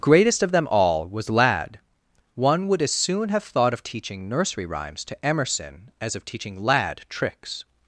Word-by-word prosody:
Greatest 200 +11 +6
of 200 - +2
them 175 -4 +2
all 85 -6 +3
was 110 +4 -8
Lad. 120 +3 +3 0.6
One 150 +10 +2
would 195 -4 +2
as 145 - +1
soon 200 +4 +1
have 210 0 0
thought 125 -7 +2
of 120 - -6
teaching 100 -4 -9
nursery 155 - -2
rhymes 75 -3 -8
to - - -13
Emerson 125 - -2
as 110 -1 -4
of - - -11
teaching 105 -4 -10
Lad - - +2
"tricks." - - -6
125 Hz, 175 wpm, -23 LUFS, -, 0.6 s, Greatest